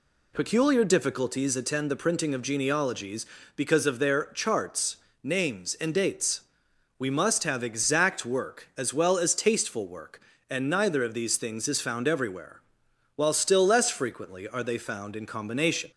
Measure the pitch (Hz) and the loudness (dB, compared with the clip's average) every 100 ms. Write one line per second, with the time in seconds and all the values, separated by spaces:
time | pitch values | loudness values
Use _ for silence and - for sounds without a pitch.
0 | _ _ _ - 147 220 285 254 202 180 | _ _ _ -4 2 4 6 4 6 4
1 | 139 127 123 131 139 127 120 151 147 131 | 2 -2 -4 -2 -2 -2 -2 -2 -2 0
2 | 165 170 156 135 123 143 135 147 135 113 | 0 0 -2 -4 -2 -2 0 0 0 -4
3 | 98 110 - - - - 143 160 143 120 | -8 -10 -10 -16 -16 -6 2 4 4 2
4 | 143 139 110 - 220 185 90 - - - | 2 2 -2 -4 0 0 0 -4 -4 -6
5 | _ _ 127 185 165 101 87 - 160 160 | _ _ -4 0 0 -4 -8 -4 -2 0
6 | 180 - - - _ _ _ _ _ _ | 0 0 -4 -4 _ _ _ _ _ _
7 | 131 139 208 220 160 131 120 113 110 156 | -2 2 2 2 0 -2 -4 -2 2 4
8 | 185 - 120 127 104 - - - 123 127 | 2 0 -4 -4 -4 -12 -14 -6 -2 2
9 | 170 185 165 - 208 220 - 117 95 85 | 4 4 2 2 2 2 0 -4 -6 -10
10 | 76 - - _ _ 131 135 180 208 147 | -14 -20 -20 _ _ -4 0 2 2 2
11 | 117 110 117 - 117 110 127 135 131 117 | 0 -2 -2 -2 -2 -4 -4 -2 -2 0
12 | 127 160 117 90 73 - _ _ _ _ | 0 0 -2 -6 -14 -20 _ _ _ _
13 | _ - 151 151 - 190 185 233 226 - | _ -2 0 2 4 6 6 4 2 -2
14 | 123 - 98 92 101 123 120 117 - 104 | -6 -6 -14 -12 -8 -6 -4 -4 -4 -8
15 | 101 107 107 110 107 123 165 - - | -8 -10 -8 -8 -6 0 0 -2 -8